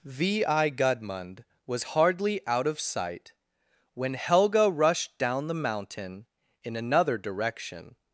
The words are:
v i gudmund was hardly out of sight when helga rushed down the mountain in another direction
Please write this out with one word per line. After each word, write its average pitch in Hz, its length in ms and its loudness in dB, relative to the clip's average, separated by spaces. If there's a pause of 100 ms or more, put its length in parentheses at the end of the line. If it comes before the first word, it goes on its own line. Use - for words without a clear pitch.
v 180 400 0
i 156 280 2
gudmund 110 720 -2 (220)
was 123 260 -4
hardly 185 540 2
out 120 180 0
of 151 140 0
sight - 540 -6 (600)
when 131 220 -4
helga 202 560 4
rushed 156 480 0
down 135 300 -2
the 165 120 -4
mountain 104 680 -6 (380)
in 113 120 -8
another 123 420 2
direction 98 760 -6 (180)